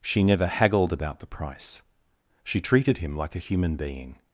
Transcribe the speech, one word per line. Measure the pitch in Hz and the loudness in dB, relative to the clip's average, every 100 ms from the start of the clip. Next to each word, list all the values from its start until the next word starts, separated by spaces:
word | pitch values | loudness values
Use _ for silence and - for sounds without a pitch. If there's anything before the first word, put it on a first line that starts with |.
She | - 110 | 0 2
never | 98 98 90 | 4 4 2
haggled | - 107 101 92 | 2 4 4 2
about | 80 76 - | 0 -4 -8
the | - | -14
price. | - 76 65 - - _ _ _ _ _ _ | -8 -8 -8 -12 -12 _ _ _ _ _ _
She | - 98 | -6 -4
treated | - 127 135 - | 4 4 4 0
him | 80 | -4
like | 73 78 | -4 -6
a | 90 | -8
human | - 92 87 76 | -2 0 0 0
being. | 73 65 65 67 _ | -4 -8 -14 -20 _